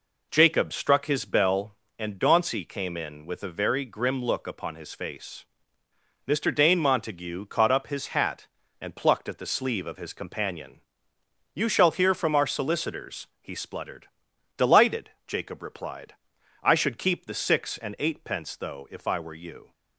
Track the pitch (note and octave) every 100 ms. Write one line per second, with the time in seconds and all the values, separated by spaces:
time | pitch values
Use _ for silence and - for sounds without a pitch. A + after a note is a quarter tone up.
0 | _ _ _ - E3 B2 E2+ - - C#3+
1 | - C3+ G#2+ A2 F#2+ G2 G#2+ _ _ -
2 | G#2+ G2 C3+ E3+ - A2 E2+ G#2+ F#2 E2+
3 | D#2 D2 D#2 F2+ F#2+ E2+ G#2 C3 C3 G#2
4 | B2 C3+ B2 G2 - - E2+ D#2+ D#2 -
5 | F2 C#2+ - - - _ _ _ _ _
6 | _ _ - D3+ E3+ C#3 D3+ F3+ C#3+ B2+
7 | A2 F2 F2 F2 G#2 - A2 C3+ - C#3+
8 | - D3+ F#2+ C2+ - _ _ _ F2+ -
9 | D#3+ B2+ - F2+ F#2 - C3 A2 E2 E2
10 | E2+ - F#2+ - G2+ E2+ C2+ B1+ _ _
11 | _ _ _ _ _ - A3 - F3 -
12 | F#3 F3+ D#3+ D3+ C#3+ - C3+ E3 - E2
13 | A#1+ - - _ - F#2 - F2 D2+ C2+
14 | - _ _ _ _ - B2 F3 A#3 F#2
15 | - _ - G2 - F2+ E2 - E2 C#2
16 | C#2 - _ _ _ _ A#2 E3 C#3+ A#2+
17 | F#3 F3 - D3+ - D#3+ - - A2 -
18 | D#3 D3+ - F#2 D#2+ - F2 C#2+ C#2 F2+
19 | G#2+ F2+ E2 D#2+ E2+ C2 G#1+ _ _